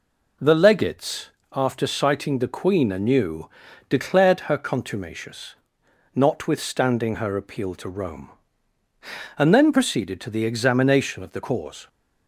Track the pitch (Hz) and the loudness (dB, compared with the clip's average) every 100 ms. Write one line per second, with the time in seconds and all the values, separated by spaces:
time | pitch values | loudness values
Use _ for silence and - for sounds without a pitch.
0 | _ _ _ _ 135 160 196 202 92 - | _ _ _ _ 2 6 6 6 -2 -4
1 | - - - _ _ 139 135 - 139 - | -12 -12 -14 _ _ -2 -2 -2 -6 0
2 | 143 143 - 135 120 - 185 196 117 92 | 0 0 -2 -4 -4 -2 0 2 2 0
3 | 107 135 90 80 78 - - - _ 135 | 2 2 0 -6 -14 -20 -20 -20 _ -4
4 | - 185 185 180 - 143 - 131 - 107 | 2 4 4 2 -2 -4 -2 -6 -6 -10
5 | 85 78 - - - _ _ _ _ _ | -10 -14 -16 -18 -20 _ _ _ _ _
6 | _ 127 143 - - 151 - - 127 120 | _ 2 2 2 -4 -4 -4 0 0 0
7 | 117 107 110 98 - - 95 87 98 92 | -2 -4 -4 -4 -8 -8 -8 -8 -10 -8
8 | 92 71 67 _ _ _ _ _ _ _ | -8 -10 -18 _ _ _ _ _ _ _
9 | - - - - 151 226 311 285 247 - | -18 -16 -16 2 6 6 6 4 0 -4
10 | 92 92 - 107 113 117 127 123 131 139 | -6 -10 -6 -4 -2 0 2 4 4 4
11 | - - 92 98 - 117 73 - - _ | 0 -10 -10 -10 -6 -6 -6 -16 -20 _
12 | _ _ | _ _